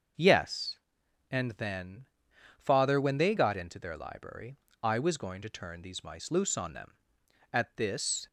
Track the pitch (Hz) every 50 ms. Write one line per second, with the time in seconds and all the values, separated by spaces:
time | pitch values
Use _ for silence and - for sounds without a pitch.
0 | _ _ _ - 156 190 151 82 78 - - - - - - _ _ _ _ _
1 | _ _ _ _ _ _ - 131 127 120 101 - 110 104 95 92 92 92 95 120
2 | 135 _ _ _ _ _ _ _ - - - _ _ - 139 135 135 131 139 139
3 | 135 139 139 139 160 196 220 190 135 107 101 95 85 87 - 101 - 87 80 76
4 | 65 - - - - - - - 104 120 139 _ _ _ _ _ - 113 110 117
5 | 143 175 170 - - 95 92 92 98 110 - - 98 87 85 87 87 92 92 -
6 | - 78 78 85 - - 151 185 202 - - 113 90 82 71 57 50 - _ _
7 | _ _ _ _ _ _ _ _ _ _ - 120 117 _ _ - 117 98 101 -
8 | - - - - - _